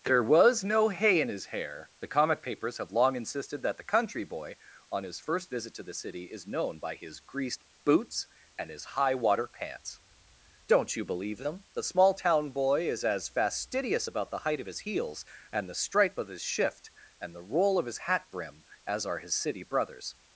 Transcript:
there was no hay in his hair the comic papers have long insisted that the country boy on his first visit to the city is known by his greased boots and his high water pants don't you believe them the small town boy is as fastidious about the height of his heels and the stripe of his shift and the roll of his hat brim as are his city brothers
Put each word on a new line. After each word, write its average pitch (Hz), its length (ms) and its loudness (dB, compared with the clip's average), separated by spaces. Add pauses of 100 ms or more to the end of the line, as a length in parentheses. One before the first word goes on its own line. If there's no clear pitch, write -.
there 127 200 4
was 190 400 6
no 220 260 4
hay 185 320 4
in 127 80 0
his 101 180 -6
hair 78 520 -6
the - 80 -8
comic 151 340 2
papers 120 380 -4
have 92 120 -6
long 127 240 4
insisted 135 460 -6
that 110 160 0
the - 140 -8
country 214 320 0
boy 80 320 -8 (360)
on 98 120 -2
his 90 160 -10
first 180 320 -4
visit 117 240 -6
to 107 80 -12
the 87 100 -10
city 90 300 -8
is 92 240 -12
known 107 320 -2
by 82 160 -6
his 80 240 -14
greased 131 420 -6 (240)
boots 165 400 4 (320)
and 82 140 -6
his - 260 -10
high 135 160 4
water 113 320 4
pants - 540 -10 (680)
don't 160 300 4
you 110 100 -4
believe 98 320 -4
them 151 360 -8
the 113 100 -4
small 190 320 4
town 156 340 2
boy 139 400 2
is 113 140 -2
as 101 260 0
fastidious 165 800 -2
about 104 240 -4
the 98 140 -6
height 156 160 0
of 104 60 -8
his 90 140 -10
heels 104 440 -4 (260)
and 101 180 -4
the 85 60 -10
stripe 196 420 2
of 104 120 -4
his 92 140 -10
shift - 480 -2 (280)
and 85 160 -10
the 87 80 -12
roll 180 340 2
of 156 80 0
his 117 120 -6
hat - 340 -2
brim 78 320 -10 (240)
as 104 180 -2
are 87 140 -2
his 87 160 -6
city 104 300 -4
brothers 98 540 -4 (180)